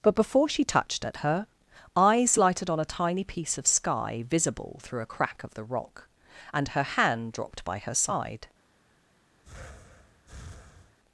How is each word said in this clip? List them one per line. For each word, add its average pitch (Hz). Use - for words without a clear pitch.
But 208
before 269
she -
touched -
at 110
her 165
eyes 220
lighted 185
on 156
a 156
tiny 180
piece -
of 135
sky 113
visible 156
through 120
a 113
crack -
of -
the 110
rock, -
and 143
her 143
hand 117
dropped -
by 92
her -
side. 117